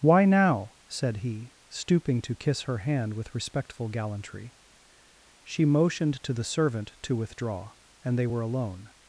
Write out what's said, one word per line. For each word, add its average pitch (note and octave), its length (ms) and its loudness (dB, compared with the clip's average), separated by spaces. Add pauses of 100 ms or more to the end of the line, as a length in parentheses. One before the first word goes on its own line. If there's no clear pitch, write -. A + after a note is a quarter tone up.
"Why F3 240 8
now?" F#3 480 4 (140)
said A#2 300 -2
he, A2+ 360 -8 (160)
stooping D3 540 0
to A#2 120 -6
kiss - 280 -2
her B2 160 -4
hand A#2 340 -2
with A2 200 -8
respectful - 540 -6
gallantry. G#2+ 680 -8 (880)
She - 200 -2
motioned D3 600 2
to C3 100 -4
the A#2 100 -4
servant A#2 500 -2 (100)
to C3 120 -2
withdraw, A2 560 -6 (320)
and B2 140 0
they B2 100 0
were A#2 140 -2
alone. A2+ 500 -6 (180)